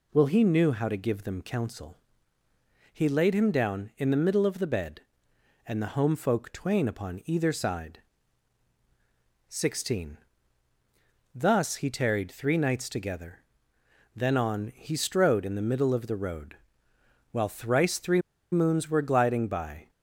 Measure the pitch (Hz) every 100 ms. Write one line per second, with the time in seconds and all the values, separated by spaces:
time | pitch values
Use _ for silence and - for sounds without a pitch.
0 | _ 147 143 202 214 160 165 110 113 101
1 | 113 101 104 92 - 123 117 - 76 -
2 | _ _ _ _ _ _ _ _ _ -
3 | 151 143 180 196 220 147 110 98 104 -
4 | 135 139 170 202 202 180 180 113 82 78
5 | _ _ _ _ _ _ - 107 107 143
6 | 147 156 - 117 - - 180 208 127 -
7 | 98 90 - 165 160 - 107 87 78 80
8 | _ _ _ _ _ _ _ _ _ _
9 | _ _ _ _ _ - 160 - - 107
10 | 78 71 _ _ _ _ _ _ _ _
11 | _ _ _ 127 165 220 156 - 143 127
12 | 123 107 92 - 135 165 139 127 - 120
13 | 98 87 85 - _ _ _ _ _ _
14 | _ 110 123 135 113 107 107 - - 151
15 | - 185 180 107 95 101 107 131 139 123
16 | 117 104 95 82 76 - _ _ _ _
17 | _ _ _ 120 104 - 113 123 175 -
18 | - 180 - _ _ 175 165 160 151 156
19 | 143 127 120 120 113 95 78 76 - _